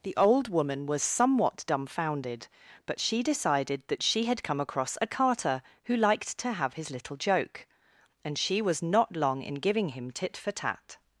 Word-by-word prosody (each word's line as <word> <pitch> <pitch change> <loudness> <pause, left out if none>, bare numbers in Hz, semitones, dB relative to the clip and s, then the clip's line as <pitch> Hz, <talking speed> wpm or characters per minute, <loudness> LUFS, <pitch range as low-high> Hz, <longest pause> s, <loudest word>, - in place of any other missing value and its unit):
The 190 - -6
old 235 +6 +6
woman 145 -7 -1
was 145 0 -1
somewhat 245 -2 +3
dumbfounded, 135 -3 -3 0.4
but - - -5
she 225 +2 +2
decided 140 - 0
that - - -3
she 225 +1 +3
had 245 0 -1
come 150 -2 -2
across 130 -2 -2
a 225 - +2
carter 235 - +1 0.2
who 240 - +1
liked 215 -2 +2
to 245 0 -2
have 135 - -2
his 160 -1 -8
little 135 +1 -9
joke, 190 +3 0 0.6
and 150 -1 -5
she' 195 +7 +2
was 175 -8 0
not 205 +4 +3
long 135 -4 0
in 145 - -7
giving 200 +5 +1
him 125 -2 -9
tit 185 +9 -5
for 205 - -4
tat. - - -5
165 Hz, 180 wpm, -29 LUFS, 140-220 Hz, 0.6 s, old